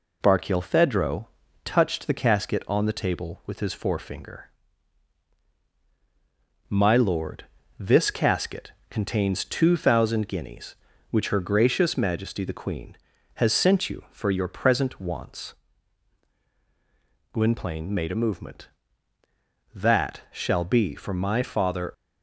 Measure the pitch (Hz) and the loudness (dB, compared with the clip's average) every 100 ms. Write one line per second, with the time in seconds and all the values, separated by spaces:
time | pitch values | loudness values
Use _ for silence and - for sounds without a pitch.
0 | _ _ 101 95 - 90 - 165 165 107 | _ _ 4 4 2 -2 2 2 2 2
1 | 73 80 113 _ _ _ - - 160 - | 0 -4 -8 _ _ _ -2 2 2 -2
2 | - 131 123 104 - 101 - 104 104 - | -4 0 2 2 0 -4 0 0 0 0
3 | 95 87 85 87 - - 98 - 101 82 | -2 -2 -6 -8 -10 -4 -4 -2 -2 -4
4 | - 71 - - - _ _ _ _ _ | -6 -12 -12 -16 -20 _ _ _ _ _
5 | _ _ _ _ _ _ _ _ _ _ | _ _ _ _ _ _ _ _ _ _
6 | _ _ _ _ _ _ _ 101 101 120 | _ _ _ _ _ _ _ 2 4 4
7 | 104 82 80 - - _ _ - 98 139 | 2 0 -4 -10 -18 _ _ -12 4 4
8 | - - 139 92 - - - _ _ 110 | 4 0 0 0 -4 -10 -14 _ _ -4
9 | 98 107 98 92 - - 165 175 139 117 | 0 0 0 0 -4 2 2 4 2 2
10 | 113 113 - 92 62 57 - - _ _ | 2 0 -2 -6 -8 -14 -18 -20 _ _
11 | _ 113 - 101 90 104 127 - 175 - | _ -2 0 -2 2 4 4 4 0 0
12 | 101 85 95 - 95 - - 73 52 - | 0 -2 -6 -6 -6 -4 -6 -8 -10 -18
13 | _ _ _ - 113 - 180 190 - - | _ _ _ 0 0 4 4 4 0 -8
14 | - - 101 95 92 - 131 127 135 - | -12 -4 -2 0 -4 2 2 2 -2 -4
15 | 90 71 - - - - _ _ _ _ | -6 -6 -8 -16 -16 -18 _ _ _ _
16 | _ _ _ _ _ _ _ _ _ _ | _ _ _ _ _ _ _ _ _ _
17 | _ _ _ 110 110 117 92 80 85 101 | _ _ _ 0 2 2 -4 -6 -4 -2
18 | 82 95 117 98 - - - _ _ _ | -2 -2 -2 -4 -10 -16 -20 _ _ _
19 | _ _ _ _ _ _ _ 98 110 107 | _ _ _ _ _ _ _ -2 2 2
20 | 78 - - - - 92 87 120 95 - | 0 -10 -18 -8 -2 -2 2 2 0 -4
21 | - 92 98 113 123 - 92 90 90 - | -6 -2 -2 -2 -2 -2 -2 -2 -6 -10
22 | _ _ | _ _